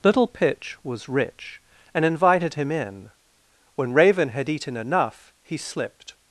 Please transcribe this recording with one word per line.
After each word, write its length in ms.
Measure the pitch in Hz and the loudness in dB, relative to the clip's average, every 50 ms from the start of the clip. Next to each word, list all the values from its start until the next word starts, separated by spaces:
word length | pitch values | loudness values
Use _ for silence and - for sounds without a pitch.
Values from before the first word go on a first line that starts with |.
| - | 4
Little 220 | 196 214 262 240 | 4 4 4 2
Pitch 520 | - - - 190 143 - _ - - - _ _ | 2 0 0 0 0 0 _ -12 -18 -18 _ _
was 240 | 143 123 110 - | -8 -8 -8 -8
rich, 540 | - 127 139 123 - _ - - - - - _ _ _ _ _ _ _ | -4 -2 -2 -2 -2 _ -16 -20 -20 -20 -20 _ _ _ _ _ _ _
and 100 | 165 156 | 0 0
invited 520 | 165 165 156 185 190 185 180 175 160 - | 0 2 4 4 4 4 4 0 -4 -4
him 160 | 151 143 139 | -4 -4 -4
in. 400 | 160 160 123 101 98 98 98 113 _ _ _ _ _ _ _ _ _ _ _ _ _ | -2 -4 -4 -6 -8 -14 -18 -20 _ _ _ _ _ _ _ _ _ _ _ _ _
When 180 | - 135 123 123 | -4 -4 2 6
Raven 360 | 151 170 196 196 180 156 131 | 6 6 6 6 4 -2 -2
had 200 | 113 139 135 156 | -2 -6 -4 -4
eaten 260 | 156 147 - 147 123 | -4 -6 -6 -8 -8
enough, 560 | 117 113 127 170 185 139 110 - - - - _ _ _ | -8 -4 -2 0 0 0 -2 -4 -14 -20 -20 _ _ _
he 140 | - 160 | -10 -10
slipped. 580 | 156 - - - 160 120 - _ _ - - - _ _ _ | -10 -10 -10 -6 -6 -6 -6 _ _ -20 -20 -20 _ _ _